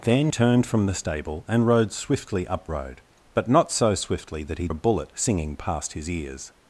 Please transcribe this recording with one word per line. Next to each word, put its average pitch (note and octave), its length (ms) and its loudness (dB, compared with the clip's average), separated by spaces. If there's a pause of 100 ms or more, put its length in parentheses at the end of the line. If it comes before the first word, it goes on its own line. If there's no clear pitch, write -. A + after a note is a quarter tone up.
Then C#3 280 2
turned B2 380 4
from G#2 220 2
the F#2+ 80 0
stable D#2 520 -6
and A2+ 200 2
rode A#2 260 4
swiftly - 540 -4
up - 220 -6
road, C2+ 360 -8 (320)
but G#2+ 140 0
not D#3 240 4
so A2 220 2
swiftly E2 500 -4
that D#2 140 -6
he F2+ 100 -4
a D2+ 60 -4
bullet D#2 400 0
singing D#2 420 -2
past - 380 -6
his D#2 140 -8
ears. C#2+ 440 -8 (160)